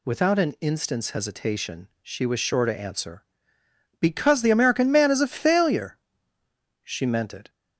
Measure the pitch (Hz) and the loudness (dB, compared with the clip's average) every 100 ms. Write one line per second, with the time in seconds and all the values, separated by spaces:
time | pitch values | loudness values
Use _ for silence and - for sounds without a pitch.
0 | - 117 185 202 156 127 151 156 - 120 | -6 0 0 2 0 -2 -4 -4 -4 -6
1 | - - 101 - 113 107 - 85 95 _ | -6 -6 -8 -6 -4 -4 -6 -12 -16 _
2 | - - 123 120 - 131 117 104 101 90 | -16 -6 -4 -2 0 0 0 -2 -8 -8
3 | 82 87 _ _ _ _ _ _ _ _ | -10 -14 _ _ _ _ _ _ _ _
4 | 170 - 285 285 226 220 254 240 254 294 | -2 2 2 4 4 4 4 4 4 4
5 | 294 269 277 - 311 339 330 156 98 _ | 4 2 0 0 2 4 2 0 -4 _
6 | _ _ _ _ _ _ _ _ - - | _ _ _ _ _ _ _ _ -12 -4
7 | 127 117 110 95 - _ _ | 0 0 -4 -10 -18 _ _